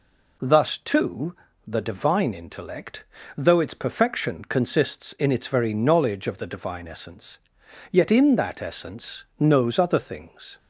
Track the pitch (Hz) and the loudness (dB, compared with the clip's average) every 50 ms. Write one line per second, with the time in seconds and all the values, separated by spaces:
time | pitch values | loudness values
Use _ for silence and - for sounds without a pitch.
0 | _ _ _ _ _ _ _ _ 135 127 151 156 127 - - - _ - - 302 | _ _ _ _ _ _ _ _ 2 4 4 4 4 2 -4 -8 _ 0 2 2
1 | 190 95 87 107 143 175 - _ _ _ _ _ _ 113 110 113 98 113 101 92 | 2 0 -4 -6 -8 -8 -8 _ _ _ _ _ _ -6 -4 -4 -4 -4 -8 0
2 | - 147 175 208 190 123 95 87 82 - - - 90 85 92 139 - - - - | 0 2 2 2 0 -2 -4 -6 -12 -14 -12 -12 -12 -10 -12 -12 -12 -14 -18 -18
3 | - _ _ - - - - - 135 165 175 175 160 - - _ - 123 - - | -20 _ _ -20 -20 -14 -10 0 4 4 4 4 2 0 -4 _ -6 -6 2 2
4 | 226 247 247 - - 127 87 82 - _ - 135 120 - - 165 135 - - _ | 0 0 0 -6 -6 -6 -8 -8 -10 _ 0 0 0 2 2 0 0 0 -2 _
5 | - - - - 151 139 135 113 - - 135 127 117 110 107 107 113 139 165 170 | -10 -12 -4 -2 0 0 0 0 -2 -2 -2 0 0 0 -2 0 2 4 4 4
6 | 147 117 101 98 - 123 98 - 110 87 98 95 - 95 90 87 87 82 80 - | 2 0 -4 -4 -6 -6 -6 -6 -8 -10 -8 -8 -8 -8 -8 -8 -12 -14 -14 -14
7 | - 82 87 - - - - _ _ _ _ _ _ _ - - - - - 180 | -14 -16 -16 -20 -20 -20 -20 _ _ _ _ _ _ _ -20 -20 -14 0 2 2
8 | 170 - 214 247 277 294 254 185 113 87 - - 98 87 - - - 90 95 117 | 4 6 4 6 6 6 4 4 0 -4 -6 -8 -10 -10 -10 -10 -14 -14 -14 -12
9 | - - - - - _ _ _ 151 151 147 135 120 117 120 - 180 165 - 139 | -14 -14 -14 -16 -18 _ _ _ 4 4 6 4 4 2 2 0 2 2 0 -2
10 | - - - 76 - - _ - - - - _ _ | -2 -6 -14 -14 -14 -20 _ -20 -20 -20 -20 _ _